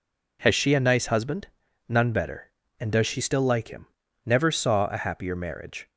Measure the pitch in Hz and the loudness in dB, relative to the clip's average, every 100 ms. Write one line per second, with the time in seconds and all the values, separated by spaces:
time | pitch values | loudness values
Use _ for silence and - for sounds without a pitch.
0 | _ _ _ _ 120 - 139 143 127 127 | _ _ _ _ 2 2 2 2 4 2
1 | - 113 113 180 - _ _ _ - 117 | 2 -2 -2 -8 -10 _ _ _ -2 0
2 | 120 107 76 71 - _ _ _ 110 110 | 2 0 -4 -10 -16 _ _ _ 0 0
3 | 110 - - 139 131 120 - - - _ | 0 -2 -2 0 2 0 -2 -16 -18 _
4 | _ _ - 123 160 - 135 101 101 113 | _ _ 0 2 2 0 2 2 2 -2
5 | 98 87 92 90 87 - - - - | -6 -4 -6 -4 -6 -8 -12 -16 -18